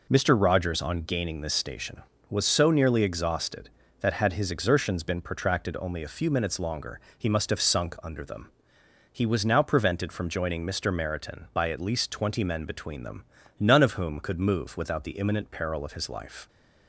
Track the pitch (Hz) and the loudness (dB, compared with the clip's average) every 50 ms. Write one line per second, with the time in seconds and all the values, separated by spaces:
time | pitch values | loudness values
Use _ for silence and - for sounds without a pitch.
0 | _ _ 127 135 - - 131 104 98 90 90 95 85 87 80 - - 76 87 87 | _ _ 2 4 6 6 6 6 6 6 6 4 4 2 -2 -2 -2 -2 -2 -4
1 | 82 - 90 87 87 85 80 76 73 76 - - - 71 65 55 - - - - | -2 -2 -4 -2 -2 -4 -6 -6 -6 -4 -4 -4 -4 -4 -8 -10 -10 -12 -12 -16
2 | - _ _ _ _ _ 101 101 - - - - 147 160 165 147 135 131 120 113 | -20 _ _ _ _ _ -4 -2 0 2 4 6 6 6 6 6 6 6 6 6
3 | 104 98 85 82 85 82 82 78 - - - - - - _ _ _ _ _ _ | 4 2 2 0 0 0 0 -2 -4 -6 -8 -12 -16 -20 _ _ _ _ _ _
4 | - 101 - - 110 98 85 90 104 87 90 82 - 107 139 143 - - 95 85 | -2 0 2 2 2 2 2 0 -2 -4 -4 -2 2 4 4 4 4 0 -2 -2
5 | - - 87 87 - - - - - 98 90 87 - 92 80 - - 90 87 82 | -2 -2 -4 -4 -4 -8 -8 -2 0 0 0 0 -2 -6 -6 -4 -6 -4 -4 -6
6 | 78 73 - - 160 165 143 127 107 92 - - 90 82 80 76 - 60 60 - | -8 -8 -4 -2 0 0 2 2 0 0 -2 -4 -4 -4 -4 -6 -8 -12 -14 -14
7 | _ - _ _ - 113 104 104 - - 107 - - - - 107 101 98 - - | _ -20 _ _ 0 0 2 2 0 0 -2 0 0 2 2 2 0 -2 -6 -10
8 | - 82 80 76 73 71 53 55 - - _ _ _ _ _ _ _ _ _ _ | -10 -10 -10 -10 -10 -10 -12 -12 -14 -18 _ _ _ _ _ _ _ _ _ _
9 | _ _ _ - 120 110 117 113 101 113 113 135 151 - - 135 107 92 87 87 | _ _ _ -2 0 2 2 2 2 4 4 4 4 6 4 4 4 4 2 2
10 | 92 82 - - 90 85 - 95 90 90 85 82 82 90 98 - - 104 92 85 | -4 -6 -4 -4 -4 -2 -2 -2 -2 0 -2 -2 -4 -4 -4 -2 -2 -2 0 0
11 | 80 78 76 73 - - - - 82 - _ 87 82 82 78 - 87 101 120 120 | -2 -2 -4 -6 -8 -12 -14 -14 -18 -6 _ -2 -2 -2 -2 -4 -2 -2 -2 -2
12 | - - - - 107 104 - - 101 87 82 80 78 78 - - - 87 78 67 | -4 -6 -4 -2 -2 -2 0 0 -2 0 -2 -4 -4 -6 -8 -8 -8 -8 -8 -8
13 | 58 55 52 50 - _ _ _ _ - _ _ 107 104 127 147 147 123 - - | -10 -10 -12 -12 -16 _ _ _ _ -20 _ _ 4 6 8 8 6 4 2 -2
14 | 90 80 76 73 - - 92 82 95 101 98 85 62 - - - 80 - 82 78 | -4 -4 -4 -6 -6 -6 -4 0 2 2 2 0 -2 -6 -6 -6 -4 -4 -4 -6
15 | 76 85 - - 101 104 104 107 90 _ - - 82 80 80 73 73 73 - 82 | -6 -8 -6 -2 -2 0 0 -2 -4 _ -6 -6 -4 -4 -2 -4 -6 -8 -8 -8
16 | - - 60 53 53 - - - - _ _ _ _ _ _ _ _ | -8 -8 -8 -10 -10 -12 -16 -18 -18 _ _ _ _ _ _ _ _